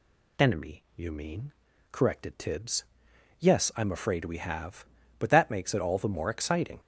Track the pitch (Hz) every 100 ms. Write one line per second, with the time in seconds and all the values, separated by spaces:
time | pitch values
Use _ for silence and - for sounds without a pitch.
0 | _ _ _ - 135 82 73 78 _ -
1 | 85 78 78 85 143 _ _ _ _ -
2 | 120 - - - - 80 113 - - _
3 | _ _ _ _ 175 143 - - 107 87
4 | - 87 82 82 87 80 80 - - _
5 | _ _ 113 156 160 101 - 101 87 92
6 | 110 87 85 - - 175 147 -